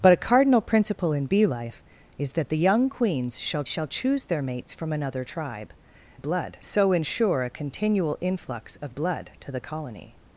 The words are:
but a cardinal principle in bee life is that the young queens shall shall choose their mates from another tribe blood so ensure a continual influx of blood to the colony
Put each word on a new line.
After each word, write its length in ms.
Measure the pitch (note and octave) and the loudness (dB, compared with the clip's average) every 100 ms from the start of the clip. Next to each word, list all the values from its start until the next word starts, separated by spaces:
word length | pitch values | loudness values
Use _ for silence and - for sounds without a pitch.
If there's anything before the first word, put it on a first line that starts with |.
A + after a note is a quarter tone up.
but 120 | F#3+ | 8
a 140 | F3 - | 6 6
cardinal 340 | B3 C#4 B3 | 4 6 4
principle 520 | - A3 G#3 G3+ E3+ | 4 2 2 0 0
in 140 | D3 C3+ | 0 2
bee 180 | G3+ | 4
life 380 | G3+ A#2+ A#2 - - - - - | 4 0 -6 -12 -20 -20 -20 -6
is 140 | C#3+ | -4
that 160 | - D3 | -2 -2
the 80 | D#3 | 2
young 320 | F3+ A3 C4 | 2 4 0
queens 500 | - A3+ C#3+ B2 - | 0 0 0 -2 -4
shall 240 | - D3 | -4 -4
shall 220 | C#3+ - | -4 -6
choose 400 | D#3 - B3+ C#4 | -4 -2 -2 -2
their 180 | - D#3 | -2 -2
mates 300 | C3 B2 - | -2 -6 -8
from 200 | - D#3+ | -8 -4
another 320 | D3+ C#3+ B2+ | -4 -4 -4
tribe 480 | B2+ - D3 G#2+ - - - - - - | -6 -8 -8 -8 -12 -16 -20 -20 -20 -10
blood 420 | C#3+ F3 G#2 - | -4 -2 -4 -4
so 260 | - G#3+ G3 | 0 2 4
ensure 520 | F3+ D#3 - A3 C#3+ | 2 0 0 2 2
a 80 | B2 | -2
continual 640 | - D3 - G#3+ G#3 D#3+ - | -4 -6 -2 0 2 0 -2
influx 540 | F#3 F#3 - A#2 - - | -2 -4 -6 -10 -8 -10
of 180 | C#3 | -8
blood 420 | B2 E3+ C3+ F2 - | -4 -4 -4 -8 -14
to 100 | - | -8
the 100 | B2+ | -8
colony 540 | - D#3 C#3+ G#2 G#2+ - - | -6 -8 -8 -10 -16 -20 -20